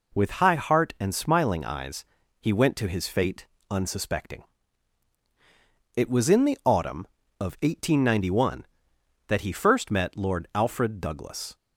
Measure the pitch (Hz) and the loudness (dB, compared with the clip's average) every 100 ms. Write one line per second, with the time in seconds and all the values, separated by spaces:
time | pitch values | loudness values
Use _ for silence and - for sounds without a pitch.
0 | _ 101 - - 185 160 - 156 165 - | _ 0 0 4 2 2 2 2 2 -4
1 | 196 185 - 170 135 85 60 71 67 - | -4 -2 2 2 2 0 -4 -6 -8 -12
2 | - _ _ _ 113 101 135 - 104 87 | -16 _ _ _ -2 2 2 0 -4 -4
3 | - - 92 - - _ _ 98 92 98 | -4 -2 -2 -4 -18 _ _ -4 -4 -6
4 | - 82 - - - _ _ _ _ _ | -6 -6 -6 -18 -18 _ _ _ _ _
5 | _ _ _ _ _ _ _ _ _ - | _ _ _ _ _ _ _ _ _ -4
6 | 123 123 120 214 285 269 131 98 - 71 | 0 0 4 4 4 2 2 2 0 -8
7 | 95 _ _ _ 92 - 151 - - 147 | -12 _ _ _ -8 -2 -2 -2 0 2
8 | 127 110 92 101 123 - - _ _ _ | 4 2 2 2 0 -2 -16 _ _ _
9 | _ _ _ 104 104 - 202 254 - 98 | _ _ _ -2 -2 0 2 2 0 0
10 | 90 - 98 90 82 101 120 - 117 104 | 0 -2 -2 -2 -4 -2 -2 0 -2 -2
11 | 78 76 - - - - _ | -6 -8 -12 -12 -12 -16 _